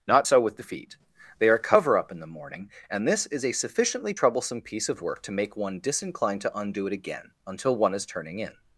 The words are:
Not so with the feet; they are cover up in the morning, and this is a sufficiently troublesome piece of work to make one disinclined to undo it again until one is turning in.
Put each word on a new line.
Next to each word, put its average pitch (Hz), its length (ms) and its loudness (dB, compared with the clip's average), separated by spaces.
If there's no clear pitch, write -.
Not 135 220 6
so 131 160 6
with 110 160 0
the - 60 -16
feet; - 340 -12
they 110 100 6
are 113 100 8
cover 147 380 6
up 85 140 -2
in 85 100 -12
the 80 60 -14
morning, 82 440 -14
and 104 160 -2
this 214 200 0
is 135 180 -6
a 120 80 0
sufficiently 208 640 -2
troublesome 123 500 0
piece - 280 -6
of - 120 -4
work 82 220 -6
to 104 80 -10
make 101 240 -2
one 98 240 -6
disinclined 101 640 -4
to - 160 -4
undo 101 300 -4
it 98 60 -2
again 87 380 -10
until 107 300 -2
one 101 180 2
is 101 120 -6
turning 85 340 -10
in. 95 140 -8